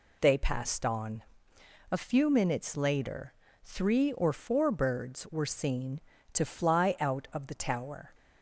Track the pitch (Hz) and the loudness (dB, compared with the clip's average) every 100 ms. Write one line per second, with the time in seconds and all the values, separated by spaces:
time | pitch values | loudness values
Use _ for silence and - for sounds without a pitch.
0 | _ _ 147 139 - 123 117 - 120 113 | _ _ 4 4 2 0 -4 -2 -2 -2
1 | 110 110 - - _ - - - - 185 | -4 -8 -12 -20 _ -20 -20 -20 -6 -6
2 | - 247 302 269 180 147 - 147 143 143 | 2 2 4 4 4 0 -2 -2 0 0
3 | 127 - - _ _ _ - - 190 240 | -2 -8 -12 _ _ _ -14 -2 2 4
4 | 285 - 170 139 - 254 311 165 135 123 | 2 2 0 0 0 2 2 2 0 0
5 | 123 127 - 156 147 - 147 127 131 139 | -6 -12 -8 -4 -4 -2 -2 -2 -4 -8
6 | - - _ - 156 - 170 165 185 - | -12 -20 _ -6 -6 0 2 4 2 2
7 | 143 135 - 151 139 165 - 123 131 143 | -2 -2 -6 -12 -10 -8 -4 -4 -6 -12
8 | - - _ _ | -16 -20 _ _